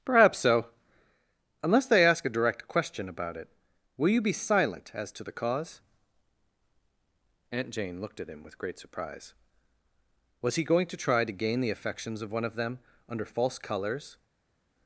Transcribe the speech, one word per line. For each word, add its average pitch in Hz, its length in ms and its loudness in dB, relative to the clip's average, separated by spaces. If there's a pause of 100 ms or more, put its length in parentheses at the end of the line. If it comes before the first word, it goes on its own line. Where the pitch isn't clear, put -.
Perhaps 233 340 6
so."" 117 300 4 (920)
Unless 226 220 4
they 196 180 8
ask 170 240 4
a 135 40 -2
direct 117 400 0
question 113 400 -4
about 85 280 -6
it, 82 120 -12 (480)
will 147 120 2
you 233 120 4
be 208 100 0
silent 143 640 -2
as 107 160 -6
to - 140 -14
the - 80 -10
cause?" 127 480 -6 (1700)
Aunt 123 180 -4
Jane 92 280 -6
looked 101 220 -10
at 78 80 -8
him 76 140 -14
with 78 160 -20
great 92 200 -8
surprise. - 540 -12 (1120)
Was 123 140 -2
he 160 80 -2
going 175 240 2
to 175 100 -12
try 117 260 2
to 107 80 -6
gain 110 280 -2
the 117 100 0
affections 110 500 -8
of 110 100 -10
one 113 140 -4
of 113 120 -6
them 117 240 -6 (280)
under 113 160 -6
false 123 340 -4
colors 107 600 -6 (680)